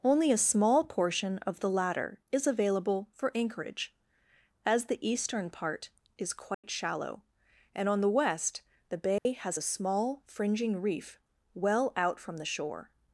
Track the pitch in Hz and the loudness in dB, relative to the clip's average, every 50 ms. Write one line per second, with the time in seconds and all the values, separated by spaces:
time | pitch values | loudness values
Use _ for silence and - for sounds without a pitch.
0 | - 254 285 302 330 302 240 214 - - - 208 208 220 247 302 320 - - - | 6 6 4 6 6 4 4 4 4 4 4 4 6 6 6 4 4 2 0 0
1 | 175 175 170 - - 190 190 185 - 196 185 - - 196 190 196 185 180 175 139 | 0 0 0 -2 -2 -2 -4 -4 -4 -6 -4 -2 -2 0 0 0 0 0 -2 -2
2 | - - - _ _ _ - 269 269 294 247 214 208 202 196 196 185 208 196 190 | -4 -6 -8 _ _ _ -2 2 2 2 2 2 2 2 2 2 2 0 0 0
3 | 202 _ _ - - - - 233 233 226 226 - - - - - - - _ _ | -2 _ _ -4 -4 -2 0 0 -2 -2 -4 -6 -10 -8 -8 -8 -10 -10 _ _
4 | _ _ _ _ _ _ _ _ _ _ _ _ _ 214 220 240 240 - 247 - | _ _ _ _ _ _ _ _ _ _ _ _ _ 2 2 2 2 -2 -4 -2
5 | - 214 240 240 - - - 220 180 175 - - 170 160 156 - - - _ _ | 0 -2 -2 -2 -2 -4 -4 -4 -6 -6 -8 -6 -6 -6 -6 -6 -10 -18 _ _
6 | _ _ _ - 196 170 - - - - 196 _ _ - - - - 165 165 151 | _ _ _ -8 -6 -6 -6 -10 -8 -10 -10 _ _ -8 -8 -4 -4 -4 -4 -4
7 | 151 127 - - _ _ _ _ _ _ _ _ _ _ _ 190 196 202 208 202 | -6 -8 -8 -12 _ _ _ _ _ _ _ _ _ _ _ -2 0 2 2 4
8 | 202 202 208 262 302 202 160 165 - - - - _ _ _ _ _ _ 180 170 | 4 4 4 4 2 2 0 -2 -4 -6 -6 -8 _ _ _ _ _ _ -10 -2
9 | - 190 196 208 _ 254 254 - - 185 180 - - - - - 190 185 196 202 | 0 0 0 2 _ -2 -4 -2 -6 -6 -4 -4 -4 -4 -4 -2 -2 0 0 0
10 | 220 254 277 277 _ - - - 208 208 214 220 240 226 202 180 185 208 170 - | 0 -2 -4 -6 _ -16 -6 -2 0 0 2 0 0 -2 -2 0 0 -2 -2 -2
11 | - - - _ _ _ _ _ _ _ _ 196 180 202 208 233 240 - - 185 | -6 -12 -20 _ _ _ _ _ _ _ _ -2 0 2 2 2 2 0 0 0
12 | 180 180 175 - - - 170 160 151 - - - 151 151 - 82 - _ _ _ | 0 0 0 -2 -10 -12 -10 -8 -6 -6 -4 -4 -4 -6 -6 -10 -12 _ _ _
13 | _ _ | _ _